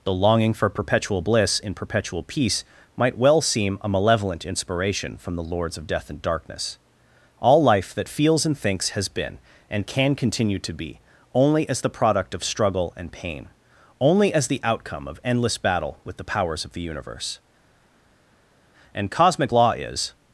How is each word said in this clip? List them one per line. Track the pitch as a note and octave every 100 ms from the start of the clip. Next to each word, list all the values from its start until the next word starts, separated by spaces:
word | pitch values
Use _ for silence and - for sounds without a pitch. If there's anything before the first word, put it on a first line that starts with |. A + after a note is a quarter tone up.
The | -
longing | F#2 G2+ A2+ A2
for | G#2+ G#2+
perpetual | - F#2+ A#2 - F#2+
bliss | G2 A2+ G2 -
in | G#2
perpetual | F2+ G#2 A2+ - F2
peace | - - A2+ - - - _
might | - B2 A2
well | C3 D3+
seem | A#2+ A#2 G2+ G2
a | G#2
malevolent | G2 G#2 A2+ G2 E2
inspiration | E2+ F2+ - F2 G2 F#2+ C#2+ G#1+
from | -
the | E2+
Lords | E2 F2 E2+ E2+
of |
Death | D#2 E2 -
and | D2+
Darkness. | F2+ D#2+ - - - - _ _ _ _ _ _
All | A#2 D3+
life | C3+ G2+ -
that | - -
feels | - D3+ D#3+
and | D#3+ C#3+
thinks | G#2+ F#2+ -
has | G#2 G2
been, | - C#2 G1+ _ - _
and | G#2+ G2
can | C3+ C3+
continue | C#3 B2 - A2 F#2+
to | -
be, | E2+ E2 - _ _ _
only | B2 C#3+ D#3 D#3
as | C3
the | B2
product | - A2+ G2+ F#2
of | F2+
struggle | - - G#2 F#2 F2
and | - E2+
pain, | - F2+ D2 G#1+ _ _ _ _ _
only | C3+ G3 G3
as | D#3 B2+
the | C3+
outcome | A2+ A2+ - D2+ C#2
of | D2
endless | B2 B2 A#2 -
battle | G#2 F2 D2 -
with | A2 -
the |
Powers | - G#2+ F2 D#2
of | C#2
the | F2
Universe. | E2+ D2 A#1+ A#1 - - _ _ _ _ _ _ _ _ _ _ _ _ _ _ _
And | G2 G2
cosmic | - F3 - A2+
law | A#2 A#2
is | C2 B1 B1+ - _ _